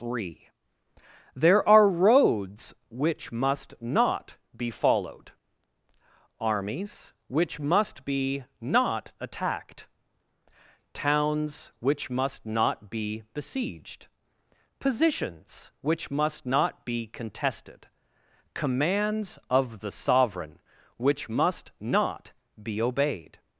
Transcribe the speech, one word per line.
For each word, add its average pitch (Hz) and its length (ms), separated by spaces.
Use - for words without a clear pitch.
Three, 113 480
There 170 340
are 214 180
roads 170 840
which 147 420
must 135 480
not 131 580
be 120 140
followed, 101 640
armies 110 760
which 156 320
must 165 440
be 135 420
not 143 600
attacked, - 680
towns 151 880
which 143 280
must 131 360
not 113 440
be 107 340
besieged, 143 760
positions 220 1000
which 160 280
must 151 360
not 139 400
be 120 200
contested, - 840
commands 196 840
of 123 320
the 107 120
sovereign 92 680
which 139 300
must 147 520
not 127 540
be 107 200
obeyed. 123 560